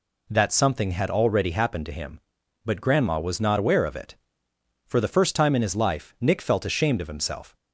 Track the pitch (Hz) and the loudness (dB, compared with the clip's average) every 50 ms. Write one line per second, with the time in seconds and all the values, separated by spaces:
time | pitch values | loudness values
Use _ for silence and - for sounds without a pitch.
0 | _ _ _ _ _ _ 104 107 104 101 - - 135 139 131 - 107 95 87 90 | _ _ _ _ _ _ 2 2 2 2 2 2 2 2 2 0 -2 -2 0 -2
1 | 101 90 87 104 113 117 101 104 90 90 82 104 117 117 - 82 78 73 71 78 | -2 0 2 2 2 4 4 2 2 2 0 0 -2 -2 -2 -6 -6 -6 -8 -10
2 | 76 69 73 - _ _ _ _ _ _ _ _ _ 110 104 87 - 131 139 156 | -10 -10 -12 -18 _ _ _ _ _ _ _ _ _ -4 -4 -2 0 0 2 2
3 | 127 92 80 80 80 90 87 - 107 107 104 104 98 131 185 175 92 76 65 65 | 2 2 0 -2 -2 -4 -4 -2 0 0 0 2 2 2 2 2 0 -2 -4 -8
4 | - - - _ _ _ _ _ _ _ _ _ _ _ _ _ _ _ - 120 | -12 -14 -20 _ _ _ _ _ _ _ _ _ _ _ _ _ _ _ 0 0
5 | 107 - - 185 190 - - - 151 147 143 123 113 98 82 107 113 98 82 76 | 0 2 2 2 2 2 2 2 2 2 2 2 0 0 0 0 0 0 -2 -4
6 | - - _ _ 117 135 190 - - - 113 92 - - - - 156 151 131 92 | -8 -16 _ _ 0 0 0 0 0 0 0 0 0 -4 -2 0 0 0 0 -2
7 | 85 80 76 73 - - - - - - _ _ _ _ | -4 -6 -6 -8 -6 -8 -8 -10 -12 -20 _ _ _ _